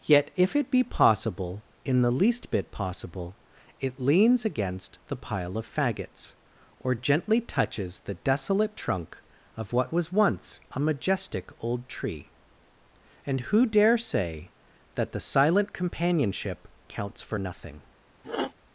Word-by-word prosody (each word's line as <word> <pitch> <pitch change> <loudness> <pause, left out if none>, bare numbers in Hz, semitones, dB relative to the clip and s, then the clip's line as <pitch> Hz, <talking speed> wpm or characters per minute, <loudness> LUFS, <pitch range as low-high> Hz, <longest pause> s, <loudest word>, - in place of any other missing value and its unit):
Yet 145 -1 +5
if 185 +6 +3
it 290 -3 +1
be 255 0 +5
possible, 100 - +2 0.2
in 130 -3 +3
the 120 0 +4
least 230 - +2
bit - - -1
possible, 90 -1 -6 0.4
it 135 0 -4
leans 210 - +5
against 95 - -3
the - - -3
pile 90 +2 -5
of 110 - -5
faggots, - - -3 0.5
or 130 0 0
gently 150 - +2
touches 105 - -2
the 100 - -6
desolate 195 - +1
trunk 85 -3 -4 0.4
of 110 0 -7
what 125 +4 +1
was 170 0 0
once 210 +1 +2
a - - -5
majestic 150 - 0
old 120 +2 -3
tree, - - -7 0.9
and 135 -2 -1
who 215 - +4
dare 220 +1 +6
say 85 - -2 0.4
that - - -2
the - - -4
silent 180 +9 +4
companionship 170 - -1 0.2
counts 100 +3 -6
for 110 - -4
nothing? 85 -6 -8
135 Hz, 135 wpm, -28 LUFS, -, 0.9 s, dare